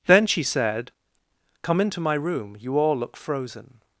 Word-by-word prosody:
Then 190 +4 +9
she 185 -6 +1
said: 110 -3 -1 0.7
"Come 170 +2 +1
into 200 -2 0
my 155 -2 0
room. 145 -10 -4
You 130 +5 -3
all 150 -1 +3
look 120 -1 -7
frozen." 125 -4 -8
145 Hz, 165 wpm, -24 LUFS, 120-170 Hz, 0.7 s, Then